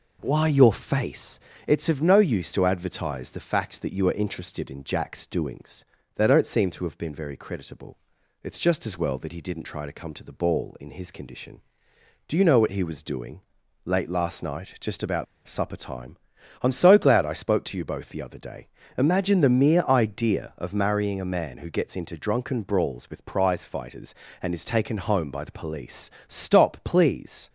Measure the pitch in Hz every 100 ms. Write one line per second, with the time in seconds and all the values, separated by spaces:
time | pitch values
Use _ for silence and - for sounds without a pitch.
0 | _ _ 113 151 156 139 120 - - 139
1 | 90 - - - - - - 156 - 139
2 | 165 202 185 104 85 - 90 92 90 -
3 | 80 67 64 - - 101 - - - 95
4 | 92 - 104 - - - 71 69 67 85
5 | 76 - - 90 71 52 - - _ _
6 | _ - 110 151 - 120 95 - 87 -
7 | 82 76 73 69 - 82 - - - -
8 | _ _ _ _ - - 170 160 113 90
9 | 76 67 78 85 90 80 - 82 73 -
10 | 82 73 67 67 87 78 52 - 73 71
11 | 90 - 65 60 - 53 _ _ _ _
12 | _ _ - 160 190 127 110 101 85 78
13 | - 65 58 85 _ _ _ _ - 92
14 | 82 87 85 - 82 73 92 - - -
15 | 90 87 - _ - - 90 - - 64
16 | 62 - _ _ - - 127 - 175 208
17 | 147 107 76 78 - 107 - 92 82 71
18 | 67 78 65 64 58 52 - _ - -
19 | 143 185 180 190 139 127 139 170 - 131
20 | 107 98 117 82 55 - 87 101 101 104
21 | 101 98 92 90 78 64 82 95 - 95
22 | 82 82 107 113 123 127 98 98 78 62
23 | - - - 101 95 90 - 76 62 -
24 | - - - - 87 87 - 117 104 110
25 | 101 98 76 65 73 - 80 78 62 -
26 | - - - - - 196 135 - - 180
27 | 156 73 - - -